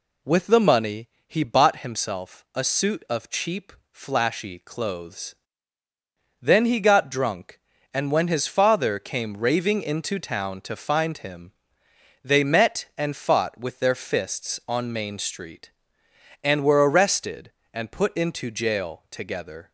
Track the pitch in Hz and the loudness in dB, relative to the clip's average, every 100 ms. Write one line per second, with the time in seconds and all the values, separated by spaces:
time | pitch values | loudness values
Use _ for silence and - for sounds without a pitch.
0 | _ _ 131 175 - 233 196 120 110 107 | _ _ 0 0 4 4 6 4 2 -6
1 | 117 _ _ 160 131 131 151 - 127 110 | -10 _ _ -4 2 6 6 4 -8 -6
2 | - 95 92 - _ 127 127 - 202 208 | -6 -6 -8 -16 _ -4 -2 0 -2 -2
3 | - 117 - - - 190 - - _ - | -4 -6 -4 -8 -6 -8 -10 -20 _ -20
4 | - 131 117 - 104 87 - - 110 87 | -4 -2 -2 -4 -12 -12 -14 -6 -4 -6
5 | 85 - - _ _ _ _ _ _ _ | -10 -14 -16 _ _ _ _ _ _ _
6 | _ _ _ _ 120 196 233 233 202 202 | _ _ _ _ 4 4 4 2 4 4
7 | 151 127 123 90 - - _ _ _ 135 | 2 -2 -2 -4 -12 -20 _ _ _ -6
8 | 143 151 170 156 - - 202 214 120 101 | 0 0 2 -2 0 2 4 4 0 -2
9 | - 131 113 101 120 165 175 208 147 156 | -6 -6 -6 -2 0 2 0 -2 -2 -4
10 | - 196 - 113 98 95 - 107 - 151 | -4 -6 -4 -6 -4 -8 -10 -10 -2 0
11 | 160 156 95 87 87 _ _ _ _ _ | 0 -6 -12 -14 -18 _ _ _ _ _
12 | _ _ 131 143 139 160 - - - - | _ _ 2 2 4 4 4 0 -12 -6
13 | 147 143 - 131 92 - 123 _ 131 127 | -6 -4 2 2 2 -6 -10 _ 0 0
14 | - 127 90 - - - - 120 120 117 | -2 -2 -2 -10 -10 -10 -4 -4 -2 -4
15 | 104 101 - - 82 82 - _ _ _ | -6 -6 -8 -10 -14 -16 -20 _ _ _
16 | _ _ - - 143 147 143 143 143 160 | _ _ -20 -6 0 2 4 6 6 4
17 | 196 - 101 80 - _ _ 113 113 - | 2 0 -4 -10 -14 _ _ -10 -10 -2
18 | 202 - 170 - 127 107 113 104 87 80 | -2 0 -4 -4 -8 -4 -2 0 -4 -10
19 | _ - 95 92 82 78 - | _ -14 -8 -8 -10 -16 -16